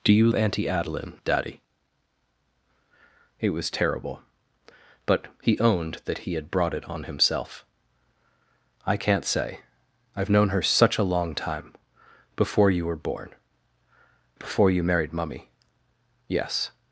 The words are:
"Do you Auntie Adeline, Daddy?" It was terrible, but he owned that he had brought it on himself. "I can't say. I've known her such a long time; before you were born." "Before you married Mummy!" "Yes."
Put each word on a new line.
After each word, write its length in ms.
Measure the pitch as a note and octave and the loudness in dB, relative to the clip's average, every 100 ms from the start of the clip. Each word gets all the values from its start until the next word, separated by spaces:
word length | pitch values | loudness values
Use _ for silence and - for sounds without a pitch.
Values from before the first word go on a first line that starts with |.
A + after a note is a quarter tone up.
"Do 100 | - | 6
you 160 | G#2 A2+ | 6 6
Auntie 360 | G#2+ G#2+ G2+ D#2+ | 2 0 0 -2
Adeline, 500 | F#2 D#2+ D2+ - - | -2 -2 -6 -8 -8
Daddy?" 360 | - C#2+ - - _ _ _ _ _ _ _ _ _ _ _ _ _ _ _ _ _ _ | -2 -2 -2 -12 _ _ _ _ _ _ _ _ _ _ _ _ _ _ _ _ _ _
It 100 | G#2+ | -2
was 180 | E2 - | 0 -4
terrible, 540 | - E2+ - C#2+ C2 _ _ _ _ - - - _ - | 0 0 0 -8 -12 _ _ _ _ -20 -20 -20 _ 0
but 200 | F#2+ - _ | 0 0 _
he 180 | - G#2 | 0 4
owned 420 | A#2 F#2 D#2+ D#2 | 4 2 -2 -6
that 140 | - E2 | -8 -6
he 160 | - | -4
had 180 | E2 D2+ | -6 -2
brought 220 | F#2 E2+ | 0 0
it 100 | D#2 | -2
on 180 | - E2+ | -8 -10
himself. 640 | D2 C#2+ - D2+ - - _ _ _ _ _ _ _ _ _ _ _ _ - | -8 -2 0 0 -6 -14 _ _ _ _ _ _ _ _ _ _ _ _ -2
"I 100 | G2+ | 0
can't 280 | - G2 | 2 0
say. 360 | - - A#1 - _ _ _ _ _ | 0 -4 -4 -8 _ _ _ _ _
I've 160 | - G2 | -6 2
known 200 | G#2 G#2 | 4 4
her 120 | F#2+ | 2
such 360 | - - A2+ - | 0 4 4 4
a 100 | F#2+ | 0
long 260 | F2+ E2+ | 0 -2
time; 400 | D#2 - D#2 - - _ _ - - _ - | -4 -6 -6 -10 -20 _ _ -20 -20 _ -4
before 340 | G2+ - G2+ | -2 4 4
you 160 | F2+ E2+ | 4 -2
were 100 | E2 | -4
born." 380 | D#2+ G#1+ G1+ - _ _ _ _ _ _ _ _ _ _ | -6 -8 -10 -20 _ _ _ _ _ _ _ _ _ _
"Before 320 | - - G2 | -6 4 4
you 140 | F2+ | 4
married 280 | F2 F2 D#2 | 2 0 0
Mummy!" 380 | E2 D#2+ B1 - _ _ _ _ _ _ _ _ | -4 -6 -8 -16 _ _ _ _ _ _ _ _
"Yes." 420 | F2+ - - - _ _ | -6 -4 -6 -8 _ _